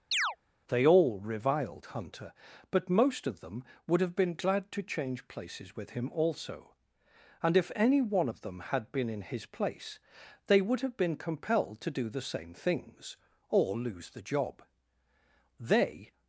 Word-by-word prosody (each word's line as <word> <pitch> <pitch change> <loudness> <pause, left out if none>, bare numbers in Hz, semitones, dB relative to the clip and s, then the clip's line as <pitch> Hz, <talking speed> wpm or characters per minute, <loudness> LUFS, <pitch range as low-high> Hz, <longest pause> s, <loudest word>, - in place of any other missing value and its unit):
They 125 +4 +3
all 160 - +8
reviled 115 +6 -2
Hunter, - - -10 0.4
but 185 -1 +1
most 240 - +4
of 120 - -4
them 120 +5 -10 0.2
would 175 +2 +3
have 180 -2 0
been 180 -3 +2
glad 190 +3 0
to 200 - -3
change 135 -9 -5
places - - -11
with - - -9
him 125 +2 -5
also: 160 -1 -3 0.7
and 165 +2 +3
if 180 -2 +4
any 255 +7 +5
one 195 - +2
of 115 - -6
them 90 -2 -9
had 110 +5 -3
been 130 -4 -1
in 105 -2 -6
his 85 - -7
place - - -5 0.5
they 200 -1 +7
would 245 +6 0
have 265 -2 -3
been 175 -5 +1
compelled 165 - -2
to - - -4
do 130 -6 -3
the 135 +4 -5
same 85 -10 -7
things, - - -4 0.3
or 100 - +3
lose 105 -9 -7
the - - -14
job. - - -3 1.0
They - - +1
155 Hz, 160 wpm, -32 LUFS, 120-190 Hz, 1.0 s, all